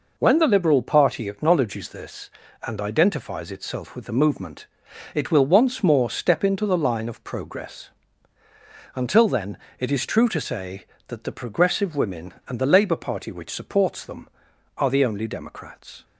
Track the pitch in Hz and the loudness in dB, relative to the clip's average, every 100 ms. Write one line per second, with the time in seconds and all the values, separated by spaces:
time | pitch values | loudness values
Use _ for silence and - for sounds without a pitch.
0 | _ _ 156 311 302 202 165 139 - 151 | _ _ 4 4 4 4 4 2 4 4
1 | 135 - 101 104 151 175 113 104 - 95 | 4 0 -8 -2 2 2 2 -4 -10 -12
2 | 80 - - - - _ - 104 104 110 | -12 -14 -18 -20 -20 _ -8 -6 -2 2
3 | 175 143 - 85 87 98 - 110 82 131 | 2 2 -6 -8 -8 -10 -8 -8 -8 -12
4 | 107 113 151 - 87 73 - _ _ - | -4 2 2 0 -8 -12 -20 _ _ -20
5 | - 156 131 156 139 190 262 - 175 143 | -8 -6 2 2 6 6 4 2 4 4
6 | 120 - - 160 196 196 208 180 139 113 | 2 0 0 2 0 0 0 0 2 0
7 | 113 113 - 113 82 - - - - _ | -4 -8 -8 -8 -8 -10 -12 -16 -20 _
8 | _ _ _ _ _ _ - - - - | _ _ _ _ _ _ -20 -20 -12 -6
9 | 127 214 220 127 95 - - _ 127 139 | 2 4 4 2 -4 -12 -16 _ -2 -2
10 | - 220 240 151 - 110 92 95 - _ | 0 2 2 0 -4 -6 -6 -10 -14 _
11 | - 113 - - 117 104 180 - 190 147 | -12 -8 -8 -8 -8 2 2 2 -2 0
12 | 107 87 90 - - 120 131 180 202 170 | -2 -2 -10 -16 -10 -2 4 4 4 -2
13 | - 104 - 87 82 - - 101 98 - | -2 -6 -6 -10 -10 -12 -2 0 0 -2
14 | - 80 - _ _ _ _ - 135 135 | -12 -14 -14 _ _ _ _ -2 0 2
15 | 127 104 113 95 - - - - - - | 2 0 -4 -6 -10 -14 -16 -18 -20 -20
16 | _ | _